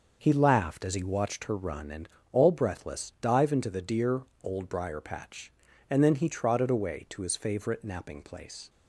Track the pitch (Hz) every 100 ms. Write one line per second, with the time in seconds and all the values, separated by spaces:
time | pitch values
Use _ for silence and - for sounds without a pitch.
0 | _ _ 151 143 143 123 82 - 95 95
1 | 92 98 101 - - 104 92 76 73 78
2 | - _ _ 123 156 160 117 82 - 67
3 | - _ 117 127 147 139 117 92 90 113
4 | 120 131 131 _ - 95 95 90 90 76
5 | - 78 - - - _ _ _ _ 139
6 | 151 139 160 - 113 120 127 120 95 71
7 | - - 90 - 110 104 117 113 110 90
8 | - 73 - 87 - - - _